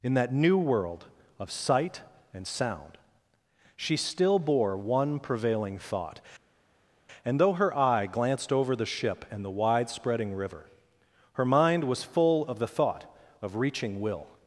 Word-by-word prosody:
In 125 +1 0
that 125 0 +2
new 165 +7 +5
world 90 - -1 0.3
of - - -9
sight - - 0 0.3
and 95 -1 -11
sound, - - -5 0.8
she 155 - -1
still 190 +5 +3
bore 140 - +1
one 130 +8 0
prevailing 110 -7 -2
thought, - - -7 1.0
and 125 +4 0
though 190 +3 +6
her 195 -1 +1
eye 125 -7 +3
glanced 120 +7 -1
over 135 -1 +2
the 115 -2 -3
ship - - -3
and 105 -1 -9
the 100 - -7
wide 115 +4 +2
spreading 115 -3 -3
river, 95 0 -8 0.7
her 130 - 0
mind 160 +6 +5
was 125 -2 -1
full 165 -2 +3
of 125 -3 -7
the 115 - -1
thought - - -2 0.3
of 105 -1 -8
reaching 125 -4 -2
Will. 105 0 -5
125 Hz, 155 wpm, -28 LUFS, 110-145 Hz, 1.0 s, though